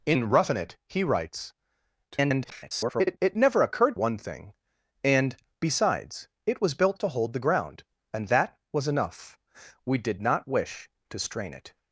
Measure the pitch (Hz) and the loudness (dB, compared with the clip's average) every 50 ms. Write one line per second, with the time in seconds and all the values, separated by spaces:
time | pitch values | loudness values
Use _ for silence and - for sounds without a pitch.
0 | _ 147 156 127 120 107 127 160 190 - 135 101 82 - - _ _ _ - 190 | _ 2 0 2 2 4 4 4 4 4 -2 -2 -4 -6 -10 _ _ _ -4 -2
1 | 196 156 117 87 82 82 - - - - _ _ _ _ _ _ _ _ _ _ | 0 0 0 0 -2 -4 -10 -14 -14 -14 _ _ _ _ _ _ _ _ _ _
2 | _ _ - - 139 143 135 135 123 - - - - - - - - 123 - 117 | _ _ -2 0 2 2 2 0 -2 -6 -12 -18 -14 -12 -8 -6 -6 -2 0 0
3 | 101 - - _ 180 190 - 220 254 277 - 214 131 - - - 233 285 240 - | 0 0 0 _ -2 0 2 4 2 4 6 4 2 2 4 2 2 2 2 0
4 | 107 117 113 98 - - 76 65 80 101 - _ _ _ _ _ _ _ _ _ | 0 0 0 -4 -8 -10 -10 -10 -14 -18 -20 _ _ _ _ _ _ _ _ _
5 | - 139 139 135 135 131 - _ _ _ _ _ - 160 - - 214 190 113 73 | 2 2 4 4 2 0 -4 _ _ _ _ _ -2 -2 0 2 2 2 2 -2
6 | - - - - - _ _ _ _ 214 240 - 214 165 135 - 180 190 196 _ | -6 -12 -16 -18 -18 _ _ _ _ -4 0 0 0 -2 2 2 2 2 2 _
7 | - 185 127 123 113 117 120 127 120 147 185 151 87 73 73 - _ _ _ _ | -4 -2 0 -2 -2 -2 -2 -2 0 2 0 0 0 -4 -12 -18 _ _ _ _
8 | _ _ - 110 107 95 120 131 170 - _ _ _ _ - 147 131 147 143 143 | _ _ -8 -8 0 2 2 2 2 0 _ _ _ _ -4 -2 -2 0 0 0
9 | 107 87 - - - - - _ _ _ _ - - - - _ _ 127 131 127 | -2 -2 -6 -16 -20 -20 -20 _ _ _ _ -20 -20 -20 -20 _ _ 0 0 0
10 | 104 113 104 95 104 120 123 - - 131 131 113 82 - - - - _ _ _ | 0 -2 -4 0 0 0 0 0 -2 -2 -2 -2 -2 -2 -10 -16 -18 _ _ _
11 | _ _ - 110 - - - 117 101 85 67 65 _ - _ _ _ _ | _ _ -10 -10 -8 -8 -6 -8 -8 -8 -12 -14 _ -20 _ _ _ _